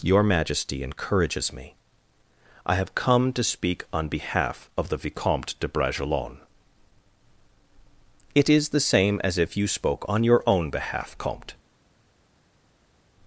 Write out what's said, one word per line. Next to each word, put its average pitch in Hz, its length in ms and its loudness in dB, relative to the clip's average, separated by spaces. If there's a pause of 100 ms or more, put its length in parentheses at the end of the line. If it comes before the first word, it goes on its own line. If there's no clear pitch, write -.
"Your 92 220 6
majesty 78 600 0
encourages 73 680 -2
me. 65 220 -16 (880)
I 92 100 0
have 95 200 -4
come 127 380 2
to 123 100 -2
speak - 400 -4 (100)
on 80 140 -2
behalf 76 600 -4 (100)
of 82 120 -4
the 76 80 -2
Vicomte 76 640 -4
de 78 80 -4
Bragelonne." 69 720 -2 (2000)
"It 143 160 4
is 151 200 4
the 151 100 0
same 104 440 2
as 90 140 0
if 85 180 0
you 101 120 0
spoke - 400 -2
on 107 160 0
your 117 240 6
own 90 220 2
behalf, - 480 -6
comte." - 360 -8 (1700)